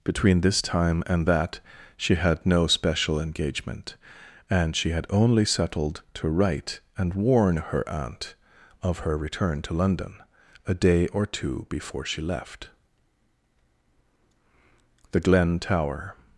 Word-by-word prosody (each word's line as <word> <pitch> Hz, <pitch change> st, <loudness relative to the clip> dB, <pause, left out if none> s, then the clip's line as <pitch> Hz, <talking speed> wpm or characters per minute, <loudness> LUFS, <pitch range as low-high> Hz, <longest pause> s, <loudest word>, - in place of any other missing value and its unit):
Between 90 Hz, -2 st, +3 dB
this 95 Hz, +3 st, +4 dB
time 85 Hz, -1 st, 0 dB
and 85 Hz, -3 st, 0 dB
that 85 Hz, -1 st, +1 dB, 0.4 s
she -, -, +2 dB
had 85 Hz, 0 st, 0 dB
no 85 Hz, -3 st, +4 dB
special 75 Hz, -1 st, +2 dB
engagement, 75 Hz, -3 st, -6 dB, 0.5 s
and 85 Hz, -4 st, +1 dB
she 80 Hz, -, +1 dB
had 80 Hz, -1 st, -3 dB
only 110 Hz, +2 st, +5 dB
settled 85 Hz, -6 st, -1 dB
to 80 Hz, -, -4 dB
write 90 Hz, +3 st, 0 dB, 0.2 s
and 90 Hz, -1 st, -2 dB
warn 105 Hz, -4 st, +4 dB
her 80 Hz, -, -4 dB
aunt -, -, -8 dB, 0.5 s
of 90 Hz, -2 st, -3 dB
her 75 Hz, -2 st, -2 dB
return 75 Hz, 0 st, -3 dB
to -, -, -7 dB
London 90 Hz, 0 st, -1 dB, 0.5 s
a 95 Hz, -, 0 dB
day 90 Hz, -2 st, +4 dB
or 105 Hz, +1 st, -1 dB
two -, -, -6 dB
before -, -, -7 dB
she -, -, -4 dB
left -, -, -7 dB, 2.4 s
The -, -, +2 dB
Glen 90 Hz, -2 st, +4 dB
Tower. 80 Hz, -6 st, -3 dB
85 Hz, 130 wpm, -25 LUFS, 80-95 Hz, 2.4 s, only